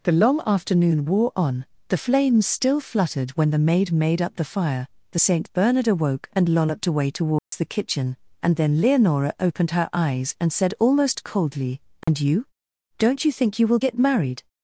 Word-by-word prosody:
The 175 - +1
long 240 - +4
afternoon 175 -6 +2
wore 210 +9 +1
on; 135 -8 -1 0.3
the 185 - +1
flames 255 -2 +2
still 270 +3 +1
fluttered 165 - -3
when 155 +1 +1
the 150 - 0
maid 170 +4 +2
made 165 +2 +1
up 175 - -4
the 165 -4 -3
fire; 140 -7 -3 0.2
the 170 - -1
Saint 170 -1 +2
Bernard 235 +6 +2
awoke 155 -10 -1
and 180 -3 +3
lolloped 165 +3 0
away 150 -5 0
towards 155 0 -3
the 165 - -3
kitchen. 135 -9 -3 0.2
And 170 -1 +1
then 150 -1 +1
Leonora 185 - +3
opened 170 -2 -1
her 170 -1 0
eyes 140 -6 -2
and 170 -2 0
said 190 +5 0
almost 275 +3 +2
coldly: 140 -8 -3 0.2
"And 155 -3 -1
you? 155 - 0 0.5
Don't 255 +6 +2
you 305 - +3
think 235 -5 -1
you 230 - +4
will 235 +1 +2
get 250 0 -1
married?" 235 - +1
175 Hz, 185 wpm, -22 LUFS, 150-220 Hz, 0.5 s, long